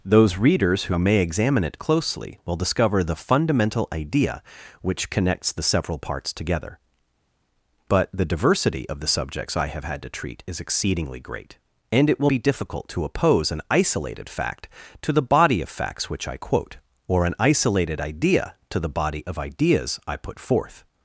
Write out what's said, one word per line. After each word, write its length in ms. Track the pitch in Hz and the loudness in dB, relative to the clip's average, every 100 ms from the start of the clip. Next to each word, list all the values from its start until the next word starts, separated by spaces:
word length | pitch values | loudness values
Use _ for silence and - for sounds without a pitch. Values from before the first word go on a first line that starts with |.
Those 340 | 98 110 110 90 | 6 8 8 6
readers 480 | 120 185 90 95 | 4 4 2 2
who 120 | - 87 | 0 2
may 200 | 92 107 | 4 4
examine 460 | 85 82 117 131 | 2 0 2 2
it 140 | 80 - | 0 -4
closely 640 | - 160 - - 53 - | 0 0 0 -8 -10 -12
will 120 | - | -6
discover 480 | 85 92 - 113 98 | -2 -2 0 2 2
the 120 | 85 | 0
fundamental 720 | 82 - 135 160 139 107 117 - | -4 0 0 2 2 2 0 -4
idea 480 | 80 76 147 92 58 - - - - | -4 -2 0 0 -4 -16 -20 -20 -8
which 300 | 92 90 - | -4 -4 -4
connects 400 | - 90 90 - | 0 0 0 -4
the 100 | - | -4
several 380 | - 87 - 78 | 0 0 -2 -6
parts 340 | - 69 - | -6 -6 -6
together. 460 | - 78 85 - - _ _ _ _ _ _ _ _ _ _ _ | -8 -4 -4 -4 -16 _ _ _ _ _ _ _ _ _ _ _
But 220 | 98 - | 2 2
the 140 | 95 | -2
diversity 640 | 82 78 127 196 113 82 - | 0 2 2 2 0 -2 -8
of 120 | 71 | -6
the 60 | 73 | -2
subjects 480 | - 67 76 - | -2 -4 -8 -6
I 120 | - 73 | -4 -4
have 180 | 76 | -6
had 160 | 71 73 | -8 -8
to 60 | 67 | -10
treat 340 | - 67 58 - | -10 -10 -10 -12
is 120 | 90 | -10
exceedingly 600 | 85 - 101 85 73 64 | -6 -2 0 0 -2 -8
great, 400 | 62 57 - - _ _ _ | -10 -12 -12 -20 _ _ _
and 180 | 117 147 | 2 4
it 100 | - | 4
will 120 | 143 | 2
be 140 | 131 | 2
difficult 480 | 131 - - 85 - | 0 -2 -6 -8 -6
to 140 | - | -4
oppose 480 | 76 - 165 101 78 | -4 0 2 4 2
an 100 | 78 - | -4 0
isolated 580 | 151 196 - 67 50 50 | 0 2 -2 -6 -10 -10
fact 400 | - 58 - - - - - | -6 -6 -6 -18 -20 -20 -8
to 100 | - | 0
the 100 | 147 | 0
body 400 | 131 143 165 101 | 4 4 4 2
of 60 | 67 | -2
facts 420 | - 50 - - | -6 -6 -6 -8
which 160 | 78 - | -6 -6
I 100 | |
quote, 420 | 64 - 95 - - _ _ - | -8 -2 -2 -2 -18 _ _ 0
or 200 | 92 87 | 2 2
an 80 | - | 2
isolated 640 | 120 156 127 98 82 76 | 2 4 2 2 0 -2
idea 540 | 73 78 170 180 - - _ | -6 -2 2 2 0 -12 _
to 80 | 98 | -4
the 100 | 80 | -2
body 340 | 80 78 76 - | -2 -4 -4 -8
of 100 | 78 | -8
ideas 600 | 71 69 165 117 62 - - | -8 0 2 2 0 -8 -8
I 100 | 73 | -8
put 220 | - - | -10 -14
forth. 440 | - 117 - - _ _ | 0 0 0 -16 _ _